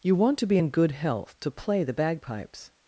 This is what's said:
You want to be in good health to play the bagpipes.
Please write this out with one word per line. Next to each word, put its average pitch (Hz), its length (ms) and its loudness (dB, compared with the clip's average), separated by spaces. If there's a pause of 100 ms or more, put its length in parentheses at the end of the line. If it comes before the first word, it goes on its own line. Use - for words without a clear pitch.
You 185 120 4
want 240 240 2
to 226 80 -2
be 190 100 4
in 165 160 2
good 165 220 2
health 135 480 -4
to 143 100 -4
play 202 320 -2
the 127 100 -2
bagpipes. 143 760 -6 (160)